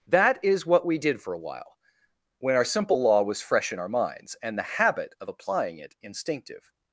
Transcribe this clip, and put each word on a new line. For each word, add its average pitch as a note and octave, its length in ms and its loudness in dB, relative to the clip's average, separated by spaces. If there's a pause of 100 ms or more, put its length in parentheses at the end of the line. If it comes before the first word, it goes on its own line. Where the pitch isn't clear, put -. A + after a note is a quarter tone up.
That G#3 360 4
is F#3+ 220 2
what E3+ 200 4
we E3 120 0
did C#3 240 -2
for F#2 120 -8
a E2+ 60 -8
while, C#2+ 380 -12 (640)
when C3 160 0
our B2 100 4
simple F#3+ 360 0
law G#2 220 6
was G2+ 180 -4
fresh - 300 0
in F#2+ 80 -8
our F2+ 100 -8
minds, G#2+ 520 -4
and A2 160 -6
the G2 60 -4
habit - 580 -2
of G2 80 -10
applying F#2+ 520 -4
it C#2+ 220 -18
instinctive. - 720 -10 (220)